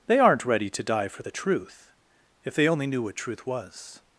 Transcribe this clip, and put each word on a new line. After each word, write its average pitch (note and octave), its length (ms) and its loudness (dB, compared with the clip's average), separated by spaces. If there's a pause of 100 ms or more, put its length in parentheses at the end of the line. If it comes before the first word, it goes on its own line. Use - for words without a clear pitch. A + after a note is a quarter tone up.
They A#3+ 120 4
aren't F#3+ 260 6
ready G#2 240 2
to - 140 -6
die G#2 240 0
for - 160 -12
the G2 100 -10
truth, - 580 -4 (540)
if C3 120 -8
they D#3 120 4
only D3+ 180 0
knew C3 160 -2
what G#2 140 -6
truth - 300 -10
was. - 540 -10 (180)